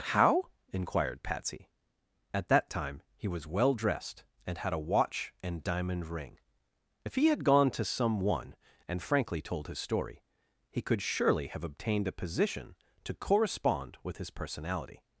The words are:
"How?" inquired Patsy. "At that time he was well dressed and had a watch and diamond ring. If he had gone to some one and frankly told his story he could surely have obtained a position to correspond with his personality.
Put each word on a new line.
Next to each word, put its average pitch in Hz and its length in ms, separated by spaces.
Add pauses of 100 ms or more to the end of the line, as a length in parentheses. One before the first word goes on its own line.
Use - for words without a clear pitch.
"How?" 196 480 (240)
inquired 80 500
Patsy. - 460 (640)
"At 98 160
that 139 200
time 71 320 (140)
he - 120
was 85 200
well 107 280
dressed 107 500 (200)
and 90 120
had 92 160
a 80 60
watch 90 540 (100)
and 85 200
diamond 90 440
ring. 80 320 (680)
If - 100
he 277 120
had 269 160
gone 139 280
to 113 140
some 113 340
one 76 360 (320)
and 87 140
frankly 117 400
told 76 260
his 78 120
story 78 440 (460)
he - 120
could 110 200
surely 104 460
have - 160
obtained 98 440
a 92 40
position 95 640 (280)
to - 100
correspond 160 880
with 90 140
his - 120
personality. 78 760 (160)